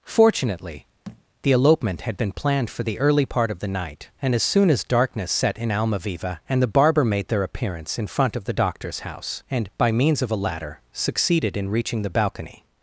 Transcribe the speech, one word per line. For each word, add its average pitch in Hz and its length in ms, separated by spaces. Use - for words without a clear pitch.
Fortunately, 101 840
the 135 100
elopement 127 480
had 107 160
been 101 160
planned 139 360
for - 140
the 104 160
early 143 260
part 117 260
of 92 80
the 104 100
night; 92 400
and 131 140
as 113 80
soon 196 260
as 139 140
darkness 120 480
set - 260
in 117 140
Almaviva 98 680
and 127 120
the 127 60
barber 139 380
made 101 240
their 101 140
appearance 87 540
in 107 100
front - 280
of 113 80
the 113 100
Doctor's 92 480
house, - 480
and, 113 300
by 120 140
means 135 300
of 110 100
a 101 100
ladder, 80 380
succeeded 131 640
in 98 140
reaching 113 320
the 101 80
balcony. 95 540